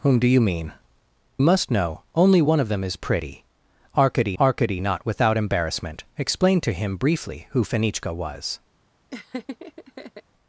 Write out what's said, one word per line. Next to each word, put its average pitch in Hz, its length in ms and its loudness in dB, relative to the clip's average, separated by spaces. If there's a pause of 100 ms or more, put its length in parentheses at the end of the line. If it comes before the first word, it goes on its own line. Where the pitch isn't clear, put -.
"Whom 131 180 4
do 123 80 2
you 127 140 6
mean?" 82 320 -2 (680)
"Must 170 280 2
know; 90 320 -2 (140)
only 185 260 6
one 156 180 2
of 117 100 0
them 98 140 0
is 92 140 -4
pretty." 76 480 -4 (500)
Arkady 123 420 2
arkady, 101 420 0
not 95 260 -2
without 110 320 2
embarrassment, 87 640 -4 (140)
explained 185 460 0
to 110 80 0
him 95 240 -4
briefly 139 560 -4
who 123 120 0
Fenichka 107 500 -2
was. 78 460 -8 (1900)